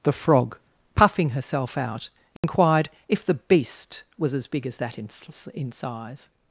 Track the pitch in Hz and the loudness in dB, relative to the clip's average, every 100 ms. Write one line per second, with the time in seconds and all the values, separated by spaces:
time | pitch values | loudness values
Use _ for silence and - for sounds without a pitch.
0 | - - - 139 120 - _ _ _ - | -2 -2 4 4 4 -10 _ _ _ 4
1 | 208 - 156 123 - 139 127 - 120 110 | 4 4 -2 -2 -4 -4 -4 -4 -4 -6
2 | - _ _ - - - 170 156 160 _ | -12 _ _ -8 -4 4 6 6 2 _
3 | - 214 - 160 _ 180 120 - - - | -2 -2 0 -2 _ 4 4 -8 -10 -12
4 | _ - 151 135 123 147 123 - 120 - | _ -4 -4 -2 -4 -6 -6 -8 -8 -8
5 | 107 - - - 170 - 131 - 127 117 | -12 -14 -18 -16 -12 -8 -8 -8 -10 -10
6 | 113 127 - _ _ | -12 -16 -18 _ _